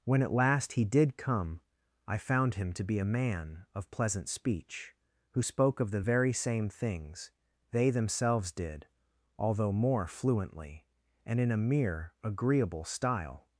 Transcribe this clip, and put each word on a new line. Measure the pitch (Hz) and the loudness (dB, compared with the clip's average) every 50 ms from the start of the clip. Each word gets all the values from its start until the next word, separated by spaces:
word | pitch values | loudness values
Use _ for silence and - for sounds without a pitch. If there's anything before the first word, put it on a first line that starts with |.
| _ | _
When | 120 131 135 | 2 4 4
at | 135 80 | 4 4
last | 110 123 127 131 139 143 - - - | 4 4 4 4 4 2 0 -2 0
he | 123 113 | 0 2
did | 101 127 143 156 139 - | 4 6 6 6 4 2
come, | - - 139 123 104 87 80 82 82 _ _ _ _ _ _ _ _ _ | -4 -2 -2 0 0 0 -4 -6 -10 _ _ _ _ _ _ _ _ _
I | - 101 | -6 -6
found | 104 - - 131 131 131 123 - | -4 -2 0 2 2 2 2 0
him | 101 98 90 87 | -2 -4 -4 -4
to | - 101 | -4 -2
be | 95 110 101 | -2 0 0
a | 98 | 2
man | 101 110 123 131 120 101 85 82 78 80 85 92 _ _ | 0 0 0 0 0 -2 -4 -6 -8 -12 -14 -16 _ _
of | 98 98 _ | -10 -10 _
pleasant | - - 120 110 101 98 - - | -4 -2 -2 0 0 -4 -4 -6
speech, | - - _ 131 104 80 - _ - - - - _ _ _ _ _ _ _ _ | -10 -4 _ -2 -2 -2 -4 _ -14 -14 -14 -16 _ _ _ _ _ _ _ _
who | _ 131 | _ -2
spoke | 117 - - - 135 139 131 - | -2 -2 2 2 2 2 4 0
of | 127 101 | -4 -2
the | 101 104 | -2 -2
very | 95 117 120 123 127 127 120 | 0 2 2 4 2 2 0
same | - - 127 117 113 107 101 | -2 -2 -2 -2 0 -2 -4
things | - - 123 113 95 82 76 76 80 - - - _ _ _ _ _ _ _ _ | -4 -4 -4 -4 -2 -4 -8 -12 -14 -16 -16 -18 _ _ _ _ _ _ _ _
they | - 120 123 135 | 0 2 2 4
themselves | 120 123 113 104 - - 123 117 120 113 95 87 | 4 2 0 0 -2 0 0 2 2 0 0 -4
did, | - - 87 80 76 76 - _ _ _ _ _ _ _ _ _ _ | -6 -6 -6 -6 -8 -10 -14 _ _ _ _ _ _ _ _ _ _
although | - 104 110 107 104 107 101 | -2 0 0 2 2 0 0
more | 98 104 117 131 135 110 90 | 2 2 2 2 2 2 0
fluently | 80 - - - 131 123 107 95 - - 80 78 73 73 78 _ _ _ _ _ _ _ _ _ | -4 -6 -2 0 2 2 2 0 -4 -8 -12 -12 -12 -14 -16 _ _ _ _ _ _ _ _ _
and | - 117 123 | -2 0 2
in | 123 120 | 2 2
a | 113 | 2
mere | 107 107 120 139 147 131 95 82 80 80 82 _ _ - | 2 2 2 2 2 2 0 -2 -4 -6 -10 _ _ -6
agreeable | 110 101 - 117 127 143 139 117 87 82 80 80 | -6 -4 0 2 2 4 4 2 0 -2 -8 -8
style. | - - - - 123 123 101 82 69 64 - _ _ _ | -8 -6 -2 0 0 0 -2 -4 -8 -10 -14 _ _ _